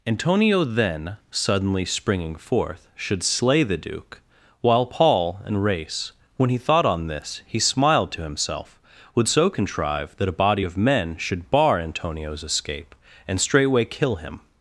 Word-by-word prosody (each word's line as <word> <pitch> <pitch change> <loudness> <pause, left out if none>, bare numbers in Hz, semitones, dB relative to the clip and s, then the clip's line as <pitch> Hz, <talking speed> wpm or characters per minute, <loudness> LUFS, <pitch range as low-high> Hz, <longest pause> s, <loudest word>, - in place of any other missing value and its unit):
Antonio 185 - +3
then, 105 - -2
suddenly 95 -2 0
springing 85 -4 -2
forth, 80 - -4
should - - -4
slay 130 +6 +3
the 95 - 0
Duke; 80 - -12 0.4
while 120 +1 +4
Paul 115 - +2
and 105 -3 -2
race 90 -7 -3 0.3
when 130 -1 +2
he 125 - +1
thought 155 +7 +3
on 85 -2 -1
this, 75 -2 -8
he 115 - -5
smiled 140 +6 +4
to 85 - -7
himself 75 -2 -5 0.3
would 115 -2 +2
so 155 +10 +4
contrive 75 - -4
that 100 - -2
a - - -1
body 100 +3 +2
of 90 -2 -5
men 105 - +1
should 90 -3 -5
bar 145 - +4
Antonio's 80 -2 -7
escape, 80 - -4 0.3
and 95 -1 -2
straightway 135 -3 +4
kill - - -2
him. - - -13
100 Hz, 155 wpm, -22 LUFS, 85-130 Hz, 0.4 s, while